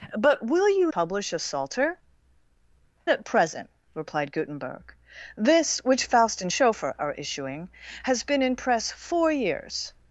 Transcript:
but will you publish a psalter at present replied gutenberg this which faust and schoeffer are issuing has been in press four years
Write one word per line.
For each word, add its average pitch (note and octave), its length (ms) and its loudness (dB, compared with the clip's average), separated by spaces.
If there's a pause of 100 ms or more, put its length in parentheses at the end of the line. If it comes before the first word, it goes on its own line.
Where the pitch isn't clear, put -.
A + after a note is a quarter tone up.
(180)
but B3+ 260 4
will E4+ 240 2
you F#4+ 240 4
publish F#3 440 -2
a D#3+ 40 -4
psalter B3 600 -2 (1120)
at - 160 2
present E3 460 0 (240)
replied D3+ 360 -4
gutenberg C#3+ 640 -6 (420)
this D4+ 500 4
which B3+ 200 4
faust A3+ 380 4
and F3+ 100 -2
schoeffer G#3+ 480 2
are D3 140 -2
issuing C#3+ 560 -8 (340)
has B3+ 220 0
been C#4 180 2
in B3+ 140 0
press A#3+ 340 0
four E4 400 0
years - 600 -4 (180)